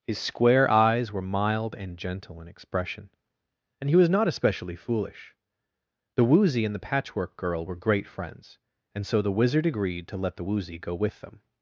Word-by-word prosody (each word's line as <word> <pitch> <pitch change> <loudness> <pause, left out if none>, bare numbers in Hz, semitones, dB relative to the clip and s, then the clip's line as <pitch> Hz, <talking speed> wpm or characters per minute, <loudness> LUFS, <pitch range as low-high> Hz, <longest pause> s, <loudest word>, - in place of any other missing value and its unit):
His - - -5
square 120 +3 +4
eyes 110 +1 +4
were 100 -2 -5
mild 105 +3 -2
and 95 -3 -11
gentle 90 -1 -9
in 85 - -16
expression, 95 +2 -7 0.7
and 140 - -4
he 160 - +4
was 180 -2 +8
not 200 +5 +3
especially 90 -3 -1
foolish. 105 +3 -6 0.8
The 125 - +5
Woozy 140 - +5
and 105 - -3
the 100 - -9
Patchwork 140 0 -3
Girl 85 -2 -3
were 90 - -8
great 100 +2 0
friends, - - -12 0.4
and 100 0 -6
so 110 -1 +1
the 100 -1 -1
Wizard 125 - +2
agreed 95 - -2
to 100 - -8
let 95 -1 -4
the 85 - -7
Woozy 90 -3 -4
go 85 +1 -7
with 105 +4 -3
them. - - -17
105 Hz, 185 wpm, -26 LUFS, 90-120 Hz, 0.8 s, was